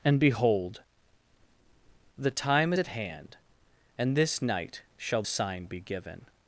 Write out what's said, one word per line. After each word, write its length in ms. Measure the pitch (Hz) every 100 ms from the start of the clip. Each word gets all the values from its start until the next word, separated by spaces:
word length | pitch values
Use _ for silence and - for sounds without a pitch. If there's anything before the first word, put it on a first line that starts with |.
And 160 | 143 143
behold, 640 | 143 110 120 101 90 104 _ _ _ _ _ _ _ _ _ _ _ _ _ -
the 140 | 135
time 420 | 131 139 143 165 180
at 100 | 175
hand, 500 | 117 101 76 73 - _ _ _ _ _ -
and 180 | 127 139
this 260 | 156 -
night 400 | 120 95 82 - _ _
shall 240 | - 117
sign 420 | 101 - 101 90 85
be 140 | 90
given. 420 | 92 95 87 - - _